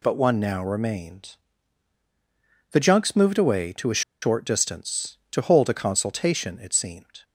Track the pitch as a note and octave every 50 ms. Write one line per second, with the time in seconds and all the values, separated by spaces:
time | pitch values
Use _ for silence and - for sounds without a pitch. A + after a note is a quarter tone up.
0 | - B2 A2+ C3 C3 B2+ A#2+ G#2+ G#2 G2+ G2 F#2 F#2 F#2+ G2+ G#2 A2+ A2+ G#2+ F#2
1 | E2+ E2+ F2+ F#2+ - - - _ _ _ _ _ _ _ _ _ _ _ _ _
2 | _ _ _ _ _ _ _ _ _ _ _ _ _ _ - D3+ C3+ F3+ F#3 G#3+
3 | G3+ - - G3+ G3 G3 G3+ G#3+ G3 C#3 G#2 F#2+ E2+ F2 F#2+ - - B2 G#2+ -
4 | - _ _ _ - B2 A2 A2+ - - A2+ - - - F2 E2+ - - - -
5 | - - - _ _ _ - - - - F3 D3+ B2 - A2+ - - G#2 F#2+ -
6 | - G#2 - - - E3+ E3 - - F#2+ F2 E2+ F#2 F#2 - - - F#2 E2+ F#2
7 | - _ _ - _ _